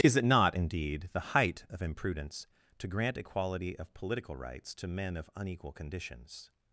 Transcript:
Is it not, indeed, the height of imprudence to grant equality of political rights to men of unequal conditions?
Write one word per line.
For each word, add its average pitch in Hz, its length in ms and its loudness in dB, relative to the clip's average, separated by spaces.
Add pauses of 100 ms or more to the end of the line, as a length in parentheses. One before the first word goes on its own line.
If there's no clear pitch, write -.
Is 135 120 8
it 123 100 4
not, 117 320 8
indeed, 80 580 0
the - 220 -4
height 117 340 4
of 90 140 -8
imprudence 78 640 -6 (320)
to - 80 -8
grant 113 320 -2
equality 92 580 -2
of - 180 -10
political 87 420 -6
rights 64 400 -10
to 98 100 -8
men 90 300 -4
of 85 180 -8
unequal 90 380 -8
conditions? - 800 -12 (200)